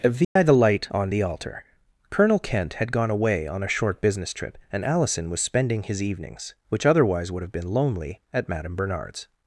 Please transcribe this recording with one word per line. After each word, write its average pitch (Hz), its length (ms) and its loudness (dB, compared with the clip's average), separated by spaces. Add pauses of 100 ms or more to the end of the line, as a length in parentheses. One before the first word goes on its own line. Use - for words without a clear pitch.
VI 127 380 4
THE 156 120 6
LIGHT 110 380 4
ON 98 200 -2
THE 104 140 0
ALTAR - 400 -8 (480)
Colonel 214 260 4
Kent 92 360 -2
had 113 180 -2
gone 113 180 0
away 104 380 0
on 95 160 -6
a 98 100 -4
short 104 260 -2
business 98 320 0
trip - 240 -10 (160)
and 98 140 -4
Allison 131 420 0
was 87 140 -4
spending 120 400 0
his 98 220 -4
evenings, 80 500 -8 (160)
which 117 160 -2
otherwise 95 460 4
would 90 100 -6
have 87 100 -10
been 87 220 -4
lonely, 110 480 -2 (100)
at 127 160 -4
Madame 85 280 -4
Bernard's. 92 520 -6 (200)